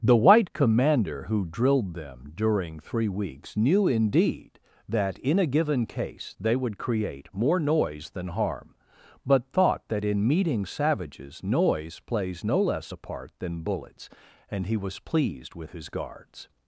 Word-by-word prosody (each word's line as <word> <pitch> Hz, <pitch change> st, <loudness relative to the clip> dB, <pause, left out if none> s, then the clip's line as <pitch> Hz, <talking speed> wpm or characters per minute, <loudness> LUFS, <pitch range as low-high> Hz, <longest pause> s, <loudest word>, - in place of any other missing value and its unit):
The 120 Hz, +2 st, +7 dB
white 195 Hz, -, +8 dB
commander 120 Hz, -, +2 dB
who 105 Hz, -2 st, -1 dB
drilled 115 Hz, +3 st, +1 dB
them 70 Hz, -3 st, -12 dB
during 95 Hz, -6 st, -1 dB
three 115 Hz, +7 st, -2 dB
weeks 95 Hz, -8 st, -7 dB
knew, 170 Hz, -, +4 dB
indeed, 110 Hz, -4 st, +1 dB, 0.3 s
that 100 Hz, -3 st, -1 dB
in 145 Hz, +7 st, +1 dB
a 195 Hz, -, +4 dB
given 150 Hz, -4 st, +1 dB
case -, -, -7 dB
they 110 Hz, +4 st, +2 dB
would 125 Hz, -6 st, -3 dB
create 110 Hz, -, -3 dB
more 125 Hz, -, +1 dB
noise 145 Hz, -, 0 dB
than 90 Hz, -1 st, -7 dB
harm, 85 Hz, -, -3 dB, 0.5 s
but 135 Hz, -1 st, +3 dB
thought 185 Hz, -1 st, +3 dB
that 105 Hz, -2 st, -2 dB
in 105 Hz, +1 st, +1 dB
meeting 145 Hz, -, +1 dB
savages 90 Hz, -, -3 dB
noise 80 Hz, +2 st, 0 dB
plays 95 Hz, -7 st, -4 dB
no -, -, +2 dB
less -, -, -1 dB
a -, -, -9 dB
part -, -, -10 dB
than 85 Hz, -2 st, -6 dB
bullets, -, -, -6 dB, 0.4 s
and 95 Hz, -3 st, -4 dB
he 110 Hz, +1 st, 0 dB
was 95 Hz, -2 st, -6 dB
pleased 100 Hz, -, -2 dB
with 80 Hz, -1 st, -11 dB
his 85 Hz, -3 st, -10 dB
guards. -, -, -10 dB
110 Hz, 160 wpm, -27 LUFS, 85-135 Hz, 0.5 s, white